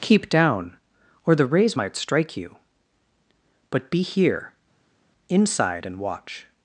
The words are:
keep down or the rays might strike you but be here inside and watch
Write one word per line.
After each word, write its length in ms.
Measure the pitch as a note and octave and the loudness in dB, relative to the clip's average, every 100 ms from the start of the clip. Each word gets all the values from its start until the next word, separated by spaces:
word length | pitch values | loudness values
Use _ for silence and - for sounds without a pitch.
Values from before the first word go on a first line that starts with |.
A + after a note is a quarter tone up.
keep 280 | - G#3 - | 4 2 4
down 480 | D#3+ E3 G#2 F2 _ _ _ _ _ - | 2 2 0 -6 _ _ _ _ _ 0
or 80 | |
the 100 | D#3 | 2
rays 320 | B2+ E3 A3 | 4 2 2
might 220 | C3 G2 - | 0 -4 -6
strike 400 | - C#3+ D#3+ - | -2 -2 -2 -8
you 180 | E2+ - _ _ _ _ _ _ _ _ _ _ _ | -14 -18 _ _ _ _ _ _ _ _ _ _ _
but 220 | C#3 - | -6 -2
be 100 | E3+ | -4
here 540 | F#3 - E3+ F2 - _ _ _ _ _ _ _ _ | -2 2 2 0 -8 _ _ _ _ _ _ _ _
inside 560 | F3+ G#3 - G2 F2 | 2 2 0 -2 -4
and 120 | F#2 F#2 | -10 -8
watch 500 | G2 E2+ - - - _ | -8 -8 -12 -20 -20 _